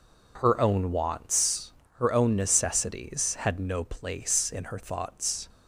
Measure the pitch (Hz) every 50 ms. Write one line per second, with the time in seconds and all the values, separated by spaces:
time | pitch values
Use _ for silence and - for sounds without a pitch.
0 | _ _ - _ _ _ _ - - 120 113 120 123 107 101 95 92 90 85 82
1 | 80 85 85 - - - - - - - - - - - - - _ _ _ -
2 | 127 117 - 120 120 117 110 98 98 95 - - - 90 - - - - - -
3 | - - - - - - - - - 110 90 92 92 90 92 87 85 - - -
4 | - 90 90 90 - - - - - - - 95 92 - - - - - 92 90
5 | 90 - - - - - - - - - - _ _